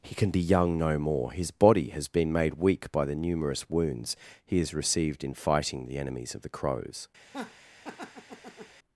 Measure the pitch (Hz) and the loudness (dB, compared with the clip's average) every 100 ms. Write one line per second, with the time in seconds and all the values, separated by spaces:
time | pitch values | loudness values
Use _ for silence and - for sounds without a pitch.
0 | - - 104 90 85 92 87 82 80 76 | -12 -2 0 2 4 4 4 2 0 0
1 | 76 73 62 76 82 - 104 107 65 76 | 0 -2 -4 -6 -8 6 8 8 2 -8
2 | 71 85 80 82 80 73 92 90 - 76 | -2 0 2 2 0 2 2 2 -2 -2
3 | 71 73 85 85 73 67 - 82 82 60 | 0 0 -2 -2 -2 -4 -2 0 0 -2
4 | 58 - - - _ 92 78 76 - 87 | -8 -10 -12 -20 _ 0 0 -2 -2 0
5 | 80 69 69 67 - 76 73 69 62 67 | 0 -2 -8 -4 0 2 0 -8 -8 -6
6 | 67 64 60 52 - - 73 62 50 - | -6 -6 -8 -12 -12 -6 -4 -4 -8 -14
7 | - - - 277 220 - - - - - | -18 -20 -16 -12 -12 -16 -20 -18 -18 -16
8 | - 262 - - - - 427 - _ | -18 -18 -20 -20 -20 -20 -20 -20 _